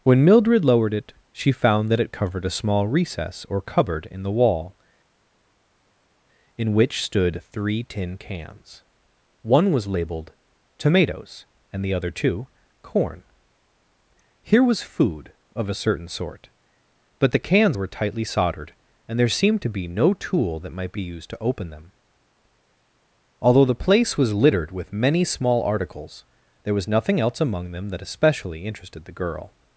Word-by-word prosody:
When 130 +2 +7
Mildred 225 0 +7
lowered 115 -4 +4
it 105 - -7 0.2
she 140 - +1
found 110 -4 +2
that 115 0 +3
it 115 - -1
covered 95 -2 -5
a 90 -3 -2
small 100 -2 0
recess 150 - -3
or 100 0 -2
cupboard 80 -3 -1
in 95 +1 -12
the 100 - -4
wall, 100 -6 +1 1.8
in 110 -2 -2
which 110 +4 +2
stood 90 -4 -1
three 105 +2 -4
tin 95 -6 -8
cans. 95 -6 -14 0.6
One 145 - +4
was 120 -8 -1
labeled 85 -4 -5 0.4
"tomatoes" 165 +1 +1 0.3
and 95 0 -6
the 95 - -2
other 90 -2 -3
two - - -2 0.4
"corn." - - -3 1.2
Here 225 +4 +5
was 240 -6 +2
food, 75 -3 -2 0.2
of - - -4
a - - -3
certain 85 - -2
sort; 85 - -10 0.7
but 135 -3 +3
the - - +2
cans 205 - +4
were 95 -1 -4
tightly 110 +3 -4
soldered 90 -5 -2 0.3
and 115 - -5
there 120 -1 +3
seemed 205 - +2
to - - -3
be 95 -5 -6
no 115 - +3
tool 120 - -2
that - - -12
might 90 0 -7
be 100 0 -6
used 85 -2 -11
to - - -12
open 115 -6 -3
them. 80 +4 -19 1.5
Although 125 +4 +7
the 125 -3 0
place 215 +5 +3
was 130 -7 +2
littered 95 - +3
with 90 -2 -9
many 135 - +2
small 125 -7 +1
articles 100 -10 -5 0.4
there 105 - -2
was 100 -2 -1
nothing 110 - +1
else 120 +2 -1
among 90 - -2
them 95 +4 -9
that 90 - -7
especially 95 - -1
interested 95 -6 -11
the 95 -1 -15
girl. 85 -3 -7
105 Hz, 160 wpm, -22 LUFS, 90-130 Hz, 1.8 s, When